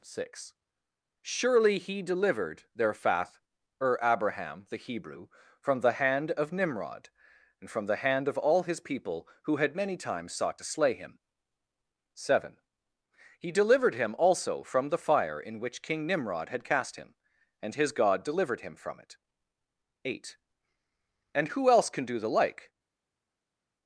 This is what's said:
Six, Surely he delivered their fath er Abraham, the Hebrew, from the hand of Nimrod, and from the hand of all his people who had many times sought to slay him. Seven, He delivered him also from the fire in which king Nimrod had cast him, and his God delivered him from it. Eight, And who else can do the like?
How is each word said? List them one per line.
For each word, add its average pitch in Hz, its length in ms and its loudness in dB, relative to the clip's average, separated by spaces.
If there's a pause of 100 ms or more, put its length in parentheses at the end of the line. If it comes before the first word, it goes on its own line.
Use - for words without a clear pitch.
Six, - 500 -12 (680)
Surely 226 560 4
he 196 240 -6
delivered 175 640 -2 (120)
their 107 180 2
fath 90 460 0 (420)
er 127 200 2
Abraham, 98 680 0
the 113 80 -8
Hebrew, 85 500 -10 (320)
from 135 220 0
the 117 120 4
hand 139 380 0
of 147 200 -2
Nimrod, 110 580 -4 (500)
and 95 100 -18
from 107 160 -4
the 101 120 0
hand 135 300 2
of 135 100 -2
all 160 260 4
his 170 160 -4
people 92 480 -6 (160)
who 151 140 0
had 143 180 0
many 196 220 -4
times 87 360 -6
sought - 260 -2
to - 60 -18
slay 143 300 0
him. 87 260 -12 (920)
Seven, - 440 0 (800)
He 170 140 -10
delivered 208 420 4
him 110 220 -2
also 120 480 2
from 131 260 0
the 170 80 0
fire 87 420 0
in 110 200 -12
which 120 220 -8
king 156 240 -6
Nimrod 117 440 -2
had 123 160 -8
cast 135 320 -2
him, - 180 -20 (460)
and 107 140 -8
his 143 180 0
God 98 280 4
delivered 151 380 -2
him 80 160 -14
from - 240 -12
it. - 160 -20 (880)
Eight, - 320 -10 (960)
And 151 160 0
who 269 200 2
else 226 200 6
can 139 140 -6
do 117 160 -4
the 110 100 -2
like? - 440 0 (1120)